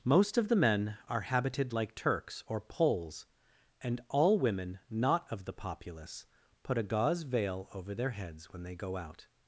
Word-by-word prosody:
Most 195 - +5
of 230 -3 +4
the 235 - +4
men 105 - +4
are 115 -2 0
habited 130 0 0
like 110 -2 -1
Turks - - -1
or 110 -1 -3
Poles, 100 - 0 0.5
and 120 -1 -3
all 175 +9 +6
women 95 - -1
not 130 +10 +2
of 100 -4 -6
the - - -7
populace 80 -3 -10 0.4
put 130 -2 -1
a - - +2
gauze 125 - +1
veil 100 -9 -2
over 100 +1 -7
their 125 +4 -1
heads 85 -7 -10
when 90 -1 -10
they 90 0 -9
go 95 +1 -5
out. 80 -3 -10
110 Hz, 175 wpm, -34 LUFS, 95-135 Hz, 0.5 s, all